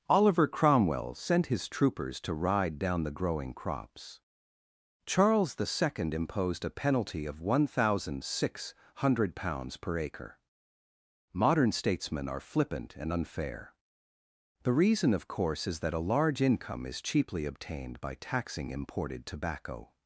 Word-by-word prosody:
Oliver 190 Hz, -5 st, +7 dB
Cromwell 95 Hz, -, +4 dB
sent 175 Hz, -, +2 dB
his -, -, -2 dB
troopers 120 Hz, -, 0 dB
to -, -, -3 dB
ride 90 Hz, 0 st, +1 dB
down 90 Hz, 0 st, 0 dB
the 75 Hz, -1 st, -5 dB
growing 80 Hz, -8 st, -2 dB
crops. -, -, -8 dB, 0.9 s
Charles 200 Hz, -, +4 dB
the -, -, -2 dB
Second 80 Hz, -, 0 dB
imposed 85 Hz, +2 st, -2 dB
a -, -, -2 dB
penalty 120 Hz, -, -1 dB
of 75 Hz, +1 st, -8 dB
one 135 Hz, -, +3 dB
thousand 100 Hz, -, 0 dB
six -, -, -3 dB, 0.2 s
hundred 115 Hz, -, +2 dB
pounds 65 Hz, -1 st, -5 dB
per 85 Hz, -, -4 dB
acre. 75 Hz, -3 st, -7 dB, 0.9 s
Modern -, -, +5 dB
statesmen 70 Hz, -3 st, -2 dB
are 70 Hz, 0 st, -5 dB
flippant -, -, -2 dB
and 80 Hz, +3 st, -4 dB
unfair. 85 Hz, -2 st, -5 dB, 0.9 s
The 125 Hz, -, +2 dB
reason 180 Hz, -, +5 dB
of 85 Hz, -7 st, -2 dB
course 80 Hz, +3 st, -2 dB
is 85 Hz, -3 st, -4 dB
that 85 Hz, 0 st, -2 dB
a 80 Hz, -, -1 dB
large 140 Hz, -, +2 dB
income 105 Hz, -, +1 dB
is 60 Hz, -, -7 dB
cheaply 95 Hz, -, 0 dB
obtained 70 Hz, -3 st, -8 dB
by -, -, -7 dB
taxing 65 Hz, -, -4 dB
imported 65 Hz, -2 st, -6 dB
tobacco. -, -, -7 dB
85 Hz, 140 wpm, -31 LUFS, -, 0.9 s, Oliver